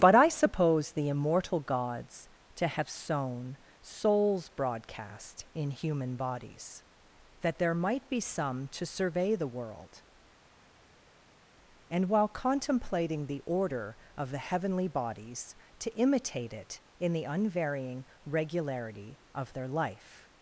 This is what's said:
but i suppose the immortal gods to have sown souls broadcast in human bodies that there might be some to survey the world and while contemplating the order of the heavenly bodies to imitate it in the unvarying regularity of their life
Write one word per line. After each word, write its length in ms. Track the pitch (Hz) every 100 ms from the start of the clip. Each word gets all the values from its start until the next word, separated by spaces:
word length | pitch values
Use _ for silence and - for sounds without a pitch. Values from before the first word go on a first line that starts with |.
but 140 | 185
i 140 | 220 320
suppose 640 | - - - 170 160 147
the 160 | - 143
immortal 500 | 143 147 175 - 170
gods 680 | 139 127 123 120 120 - - - -
to 100 | -
have 240 | 165 - 147
sown 680 | - - 151 131 123 127 135 - -
souls 680 | - - 214 208 208 190 -
broadcast 960 | - 131 113 - - 104 101 - - -
in 160 | 160 143
human 460 | 131 160 147 127
bodies 640 | 123 127 123 110 101 - - - - - - - -
that 180 | 170 -
there 160 | 170
might 340 | 170 180 262 -
be 100 | 247
some 480 | - - 143 127 139
to 180 | - 170
survey 480 | - 185 170 190
the 180 | 214 143
world 480 | 120 113 95 90 - - - - - - - - - - - - - - - - - - - -
and 180 | 170 185
while 220 | 214 208
contemplating 960 | - 254 277 - 254 - 175 165 156 139
the 160 | 139 -
order 520 | 175 190 127 104 - - -
of 160 | 131
the 60 | 135
heavenly 500 | - 180 190 185 185
bodies 680 | 143 117 104 110 120 - - - -
to 140 | 233 220
imitate 560 | 262 277 - 135 117
it 260 | 107 - - - -
in 140 | 175
the 140 | 165 143
unvarying 800 | 160 214 175 151 143 131 127 131 -
regularity 960 | 143 156 156 170 147 127 113 104 104 139 - -
of 160 | 131
their 160 | 135 127
life 640 | 147 139 98 - - - -